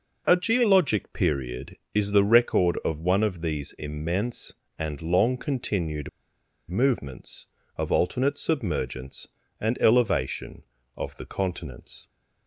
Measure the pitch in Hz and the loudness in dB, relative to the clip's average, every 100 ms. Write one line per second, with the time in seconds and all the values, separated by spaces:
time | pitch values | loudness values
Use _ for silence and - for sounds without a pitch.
0 | _ _ - 180 - 240 226 190 151 104 | _ _ 0 2 2 2 6 4 4 -2
1 | - - 90 69 62 62 67 - _ 104 | -4 0 2 2 -2 -6 -8 -14 _ -2
2 | 101 101 101 117 120 107 87 82 82 76 | 4 4 6 6 6 2 2 2 -2 -2
3 | 85 98 107 87 82 76 71 - 73 76 | 0 2 0 -2 -4 -2 -6 -8 -6 -4
4 | 80 90 120 - - - _ - 78 73 | -2 -2 -2 -6 -10 -10 _ -6 -6 -4
5 | 82 87 117 127 - 135 - 101 82 76 | 0 2 2 0 -2 -4 -2 -2 -2 -4
6 | 71 _ _ _ _ _ - 92 139 120 | -6 _ _ _ _ _ -6 0 0 0
7 | 69 62 - - - _ _ - 78 80 | -6 -10 -12 -14 -14 _ _ -6 0 2
8 | 90 - 135 - - 147 101 73 64 64 | 0 0 -2 -2 -2 -2 0 -2 -2 -6
9 | 65 - - _ _ _ 110 117 113 123 | -8 -10 -14 _ _ _ -4 2 4 4
10 | 107 78 65 - 60 62 - _ _ - | 2 0 -2 -8 -10 -12 -18 _ _ -6
11 | 76 - - - 95 - 76 58 - - | -6 -6 -8 -2 -2 -2 -8 -10 -14 -18
12 | - _ _ _ | -18 _ _ _